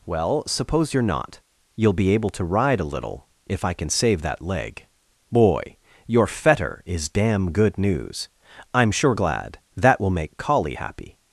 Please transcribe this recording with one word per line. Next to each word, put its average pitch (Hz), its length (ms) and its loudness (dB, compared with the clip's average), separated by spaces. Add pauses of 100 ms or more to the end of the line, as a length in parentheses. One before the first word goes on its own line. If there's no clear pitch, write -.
Well, 87 420 -2
suppose 151 460 -2
you're 131 100 2
not? 80 360 -4 (360)
You'll 107 180 4
be 95 200 2
able 110 180 0
to - 120 -6
ride 110 360 0
a 85 60 -2
little, 62 420 -8 (200)
if 95 160 -4
I 90 100 -2
can 78 160 -6
save 107 320 0
that 73 200 -6
leg.... 71 440 -8 (460)
Boy, 104 460 4 (300)
your 117 200 4
fetter - 580 0
is 82 220 -4
damn 101 440 0
good 101 260 2
news. 80 500 -2 (460)
I'm 120 180 4
sure 127 240 2
glad. 78 480 -2 (160)
That 123 240 4
will 98 120 2
make 82 260 -4
Collie 90 380 -2
happy." - 460 -12 (140)